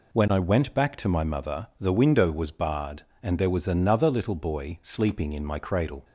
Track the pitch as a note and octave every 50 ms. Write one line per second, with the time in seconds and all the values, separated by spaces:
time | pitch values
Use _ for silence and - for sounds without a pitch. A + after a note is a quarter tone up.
0 | _ _ _ A2+ G#2 G2+ G2+ F#2+ F#2 E2+ G#2 B2 C#3+ - - C3+ C#3 C#3+ - -
1 | - G#2 F2 E2 D#2+ D#2 D2 C#2+ C#2 D2 C#2+ D2+ G#2+ - _ _ G2 F#2 F#2 G#2
2 | C3+ D#3 D3+ B2 F#2+ E2+ D#2 D#2 E2 D2+ - - E2+ D#2 D2+ D2 D2 C#2+ D2 D2
3 | - _ _ _ - - F2+ E2 F#2+ F#2 F#2 F2+ - F#2+ F2 F2 F2+ G2+ A2 A2+
4 | D#3+ D#3+ C3 A#2+ - - G2 D#2 - E2 D#2 D2 C#2 D#2 E2+ - - - - -
5 | A2 G#2+ - - E2 D2+ D2+ D2 D2 D2 D2+ D2+ - - G2 F2+ E2 D2+ D2 C2+
6 | - _